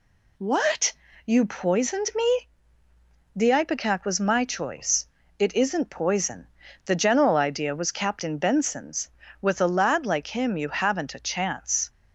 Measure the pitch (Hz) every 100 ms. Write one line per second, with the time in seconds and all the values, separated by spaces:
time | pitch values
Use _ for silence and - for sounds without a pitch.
0 | _ _ _ _ 196 302 605 622 - -
1 | _ - - 240 220 - 180 190 254 392
2 | 415 440 466 494 - _ _ _ _ _
3 | _ _ _ 190 233 269 320 294 220 190
4 | 202 185 202 240 247 - 139 78 - -
5 | - _ _ _ 202 - 269 349 269 -
6 | 165 202 - 104 - _ - - - 185
7 | 208 254 277 156 143 143 147 147 175 -
8 | 202 - 165 151 180 285 277 131 76 -
9 | - _ - - 196 185 180 180 202 330
10 | 254 156 - 226 254 175 147 - 196 190
11 | 143 135 - 180 185 135 - - - _
12 | _